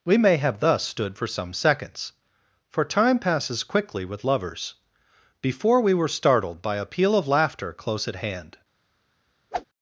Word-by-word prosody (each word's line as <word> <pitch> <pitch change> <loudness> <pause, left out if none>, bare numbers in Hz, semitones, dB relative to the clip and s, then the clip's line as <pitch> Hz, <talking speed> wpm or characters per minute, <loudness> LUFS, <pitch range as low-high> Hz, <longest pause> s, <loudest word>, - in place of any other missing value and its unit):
We 190 +5 +5
may 200 -7 +6
have 145 -2 -1
thus 160 0 +3
stood 100 -4 -4
for 115 +3 -4
some 90 -4 -6
seconds, - - 0 0.6
for - - 0
time 245 +5 +3
passes 150 - -1
quickly 200 - -2
with 100 +2 -10
lovers, 135 0 -2 0.7
before 215 - +3
we 200 -4 +4
were 170 -3 +2
startled 130 - +2
by 105 0 -3
a 100 - -4
peal 195 - +2
of 190 - 0
laughter 145 +1 +1
close 110 -1 -4
at 115 - -5
hand. 90 -4 -8
135 Hz, 160 wpm, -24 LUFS, -, 0.7 s, may